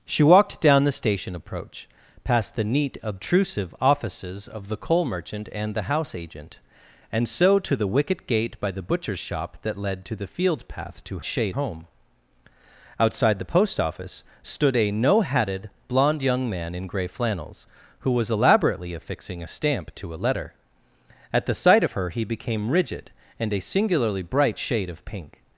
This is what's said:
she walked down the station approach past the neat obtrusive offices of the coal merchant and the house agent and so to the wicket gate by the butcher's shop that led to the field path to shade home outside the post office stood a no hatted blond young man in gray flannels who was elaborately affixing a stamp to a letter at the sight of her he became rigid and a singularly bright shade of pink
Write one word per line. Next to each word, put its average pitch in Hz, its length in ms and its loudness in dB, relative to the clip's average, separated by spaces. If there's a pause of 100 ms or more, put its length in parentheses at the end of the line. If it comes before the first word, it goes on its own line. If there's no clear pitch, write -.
she - 180 2
walked 180 380 6
down 139 220 6
the 143 80 2
station 101 440 -2
approach - 520 -10 (360)
past 120 320 0
the 120 80 0
neat 135 400 0
obtrusive 107 800 0
offices 101 640 0
of 101 200 -12
the 104 100 -4
coal 170 280 0
merchant 104 460 -6
and 104 240 -4
the 104 80 -2
house 147 320 -2
agent 82 440 -10 (520)
and 117 160 0
so 196 320 4
to 156 160 0
the 104 120 0
wicket 135 380 0
gate 113 340 0
by 98 120 -2
the 92 100 -6
butcher's 117 380 -4
shop 82 440 -6
that 104 140 -4
led 98 280 -4
to 113 100 -6
the 98 120 -6
field 180 400 -2
path - 360 -10
to 90 220 -8
shade 107 320 -2
home 90 360 -6 (1120)
outside 110 400 2
the 92 140 -8
post 202 260 2
office 87 460 -4 (180)
stood 135 340 2
a 107 160 4
no 131 280 4
hatted 110 500 -2 (180)
blond 139 340 2
young 127 260 0
man 87 260 -4
in 90 120 -6
gray 92 220 -2
flannels 101 580 -4 (340)
who 135 100 0
was 117 200 2
elaborately 110 640 2
affixing 87 480 -8
a 82 60 -8
stamp 135 480 -2
to 82 180 -8
a 82 80 -6
letter 104 320 -4 (760)
at 120 140 2
the 117 80 0
sight 185 300 6
of 156 100 0
her 90 180 -2
he 113 140 -4
became 110 460 -4
rigid 147 400 -2 (300)
and 110 120 0
a 101 80 0
singularly 131 640 0
bright 131 360 0
shade 101 320 -2
of 82 140 -12
pink 82 400 -10 (140)